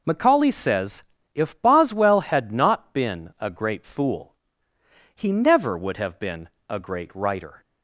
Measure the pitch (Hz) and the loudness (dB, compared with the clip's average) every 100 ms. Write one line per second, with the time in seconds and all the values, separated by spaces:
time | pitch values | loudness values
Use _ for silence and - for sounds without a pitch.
0 | - 165 254 285 294 - 139 98 98 - | -4 0 4 4 2 0 -2 -2 -2 -10
1 | _ _ _ - 156 - 233 302 294 214 | _ _ _ -4 -4 0 4 4 4 2
2 | 208 202 - 147 110 113 165 226 _ 139 | 4 4 2 -2 -2 0 2 0 _ -4
3 | 123 90 82 _ 104 87 110 104 - - | -4 -4 -12 _ -10 -4 -4 -4 -8 -4
4 | 139 85 - _ _ _ _ _ _ _ | -2 -2 -10 _ _ _ _ _ _ _
5 | _ _ 202 202 269 330 139 87 95 92 | _ _ -2 0 4 2 2 -4 -4 -4
6 | 98 87 98 82 82 _ - 107 92 90 | -6 -4 -8 -8 -12 _ -10 -10 -6 -8
7 | 85 95 101 95 80 - _ _ | -8 -4 -2 -2 -10 -20 _ _